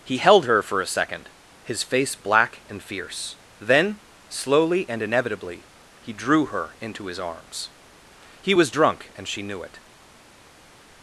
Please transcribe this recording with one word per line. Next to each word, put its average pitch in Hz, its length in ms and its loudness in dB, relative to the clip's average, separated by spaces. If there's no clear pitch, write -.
He 131 140 -4
held 175 280 6
her 117 180 4
for 98 180 -2
a 87 60 -4
second, - 420 -6
his 113 200 -6
face 131 320 -2
black 107 540 2
and 101 120 -12
fierce. - 580 -12
Then, 156 400 2
slowly 165 600 0
and 113 120 -6
inevitably, 104 640 -4
he 117 120 -12
drew 131 340 0
her 87 320 -6
into 104 280 -10
his 90 120 -10
arms. - 520 -10
He 196 120 0
was 170 200 4
drunk, 135 440 2
and 98 120 -12
she - 140 -8
knew 101 220 -10
it. - 160 -18